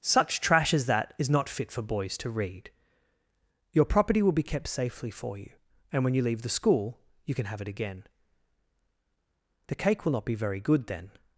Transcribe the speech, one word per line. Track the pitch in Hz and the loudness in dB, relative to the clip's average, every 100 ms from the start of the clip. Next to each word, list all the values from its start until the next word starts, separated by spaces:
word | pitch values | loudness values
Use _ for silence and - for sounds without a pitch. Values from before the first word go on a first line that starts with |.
Such | - - 156 - | 4 2 2 -2
trash | - 160 156 | 2 4 4
as | 156 123 | 0 2
that | 110 - - | 0 0 -4
is | 131 | 2
not | 147 - | 2 2
fit | - 117 | -6 -6
for | - | -6
boys | 110 107 95 - | -4 -4 -4 -6
to | 123 | -4
read. | 110 95 92 - _ _ _ _ _ _ _ _ _ _ | -4 -4 -6 -18 _ _ _ _ _ _ _ _ _ _
Your | 156 | 2
property | 143 208 202 214 | 4 4 4 4
will | 196 | 4
be | 156 | 2
kept | - 147 - | 0 -4 -4
safely | - 123 - 120 | -4 -4 -4 -10
for | - 120 101 | -8 -10 -10
you, | - - _ _ _ | -14 -20 _ _ _
and | 143 | 0
when | 127 | 2
you | 131 | 2
leave | 120 113 | 0 -2
the | 113 | -2
school, | - 220 139 104 - _ _ | 0 4 4 0 -10 _ _
you | - | -6
can | 131 | -6
have | 101 107 | -4 -6
it | 104 | -8
again." | 101 104 95 - _ _ _ _ _ _ _ _ _ _ _ _ _ _ _ - | -6 -8 -8 -18 _ _ _ _ _ _ _ _ _ _ _ _ _ _ _ -10
"The | |
cake | - 196 214 | -2 0 0
will | 165 | 0
not | 123 | -2
be | 113 | -2
very | 110 107 95 | -4 -4 -4
good | 104 151 117 | 2 2 2
then." | 90 95 _ _ | -10 -10 _ _